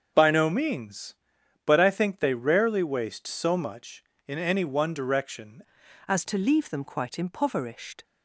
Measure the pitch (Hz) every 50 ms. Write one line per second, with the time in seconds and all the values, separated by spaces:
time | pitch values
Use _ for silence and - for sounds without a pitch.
0 | _ _ _ 156 156 156 156 160 156 160 170 240 311 311 220 135 113 104 101 -
1 | - - - _ _ _ _ _ _ _ _ _ _ - 151 156 180 196 190 -
2 | 220 202 190 _ - 139 127 117 120 139 165 196 226 233 214 196 175 151 135 127
3 | 113 104 - - _ - - - - 165 175 180 151 110 98 120 - - - -
4 | _ _ _ _ _ - 139 156 175 170 185 196 180 147 131 143 151 165 165 147
5 | 131 127 135 139 - - - - 110 107 107 147 - _ _ _ _ - - -
6 | - - 196 185 - - - 190 190 247 302 311 285 - - 139 139 - - -
7 | 127 123 - - 175 180 - - 294 269 - 175 127 117 113 - - - - -
8 | - _ _ _